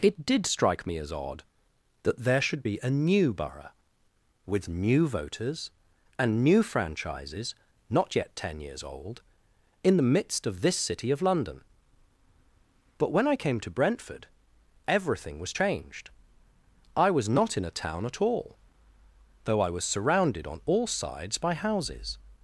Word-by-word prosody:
It 200 -6 +3
did 255 -8 +3
strike - - +2
me 85 -2 -3
as 75 -2 -8
odd - - -8 0.6
that 120 - 0
there 125 +2 +4
should 140 -1 0
be 105 -3 -2
a 125 - -2
new 155 - +4
borough, - - -8 0.8
with 95 -1 -2
new 115 - +3
voters, 130 +5 -5 0.5
and 120 -1 +2
new 200 +9 +8
franchises, 80 - -4 0.4
not - - +2
yet - - -2
ten 75 0 -7
years 70 -1 -10
old, - - -12 0.6
in 185 +1 +7
the 130 -6 +4
midst 135 - +1
of 95 -5 -5
this 180 +1 +3
city 130 -8 -1
of 145 +6 +1
London. 185 -1 +1 1.4
But - - +1
when - - +4
I 290 - +4
came 140 - -1
to 105 - -9
Brentford, - - -1 0.6
everything 75 - 0
was 90 - -6
changed. - - -2 0.9
I - - +6
was 105 - +1
not 180 - +3
in 95 - -1
a 85 - -7
town 85 +6 -5
at 125 - -7
all 225 +2 0 0.9
though 110 -2 +2
I - - +2
was 90 0 -3
surrounded 150 - +2
on - - -10
all 210 +10 +2
sides 105 - -3
by 170 +7 0
houses. 170 - -3
125 Hz, 155 wpm, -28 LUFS, -, 1.4 s, new